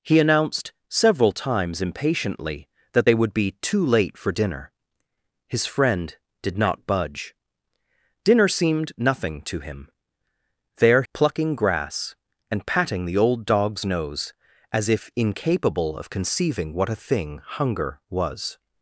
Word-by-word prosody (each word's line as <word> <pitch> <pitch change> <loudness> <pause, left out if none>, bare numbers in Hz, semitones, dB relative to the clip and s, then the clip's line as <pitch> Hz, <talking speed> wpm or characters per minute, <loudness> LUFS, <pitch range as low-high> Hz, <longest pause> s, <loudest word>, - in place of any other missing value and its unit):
He 160 -1 +6
announced 155 0 +3 0.2
several 225 -2 +5
times 95 - -3
impatiently 90 - -3 0.3
that - - +4
they 115 - +7
would 115 -3 +1
be 100 -2 0
too 205 -4 +1
late 115 - +3
for - - -3
dinner. 95 -10 -3 0.8
His - - -1
friend 105 - 0 0.2
did - - -5
not - - 0
budge. 85 -8 -3 0.9
Dinner 210 -1 +7
seemed 155 -4 +1
nothing 120 - -1
to 85 - -5
him. 70 -2 -13 0.9
There 120 +3 +7
plucking 150 +1 +1
grass 90 - -1 0.4
and 105 -1 -3
patting 110 - 0
the 90 +3 -3
old 115 +1 +3
dog's 105 -2 +1
nose 80 -7 -4 0.4
as 110 -1 0
if 110 -3 0
incapable 105 - 0
of - - -12
conceiving 95 - -2
what 95 +4 -1
a 110 - -2
thing 80 - -4
hunger - - -3
was. - - -4
105 Hz, 135 wpm, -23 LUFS, 85-145 Hz, 0.9 s, they